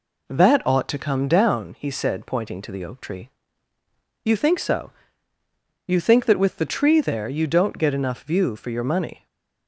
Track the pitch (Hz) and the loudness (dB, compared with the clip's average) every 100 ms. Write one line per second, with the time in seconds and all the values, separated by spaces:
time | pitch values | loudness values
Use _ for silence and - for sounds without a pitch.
0 | _ _ _ 139 196 277 - 131 - 139 | _ _ _ 4 4 4 2 0 0 -6
1 | 151 135 139 170 226 120 87 - 147 - | -4 -2 2 2 2 0 -6 -8 -8 -4
2 | 131 98 - 123 110 92 101 98 87 - | -4 -4 -4 -6 -4 -8 -8 -8 -8 -10
3 | - 95 123 _ _ _ _ _ _ _ | -10 -10 -10 _ _ _ _ _ _ _
4 | _ _ 220 220 294 349 - 107 - _ | _ _ -2 2 2 0 0 -2 -4 _
5 | _ _ _ _ _ _ _ _ - 180 | _ _ _ _ _ _ _ _ -2 0
6 | - 240 233 202 190 - 151 - 294 320 | 4 4 4 2 2 0 -6 0 4 4
7 | 165 113 107 147 156 170 202 139 156 139 | 2 -4 -4 -2 0 2 2 0 0 0
8 | 131 120 - 180 165 107 127 117 123 180 | -2 -4 -2 0 0 -2 -6 -4 -2 -2
9 | 156 - _ _ _ _ | -4 -10 _ _ _ _